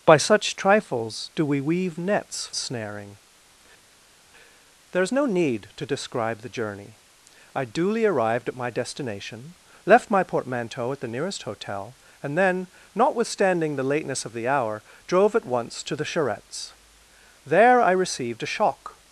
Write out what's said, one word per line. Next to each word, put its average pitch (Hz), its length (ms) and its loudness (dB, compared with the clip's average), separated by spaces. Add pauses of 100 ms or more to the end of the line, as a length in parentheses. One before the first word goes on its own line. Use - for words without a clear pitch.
By 160 120 10
such - 380 2
trifles 139 800 0
do 165 100 0
we 143 160 0
weave 170 360 -2
nets - 560 -4
snaring. 104 640 -8 (1800)
There 185 100 2
is 185 80 -2
no 277 140 0
need 170 500 0
to 151 100 -10
describe 117 560 -6
the 113 80 -14
journey. 107 460 -8 (580)
I 135 120 -4
duly 196 400 -2
arrived 120 420 0
at 143 80 -6
my 123 140 -6
destination, 117 880 -8 (300)
left 220 240 8
my 196 140 4
portmanteau 123 680 -4
at 139 80 -10
the 131 80 -8
nearest 147 340 -6
hotel, 104 540 -10 (240)
and 143 160 -4
then, 185 300 0 (280)
notwithstanding 185 800 0
the 135 80 -2
lateness 139 400 -2
of 117 80 -10
the 113 160 -4
hour, 117 360 0 (220)
drove 196 300 4
at 226 100 2
once 123 380 -4
to 151 140 -6
the 147 80 -4
Charettes. - 680 -4 (720)
There 233 360 6
I 180 100 4
received 147 500 -2
a 113 60 -6
shock. - 480 -2 (160)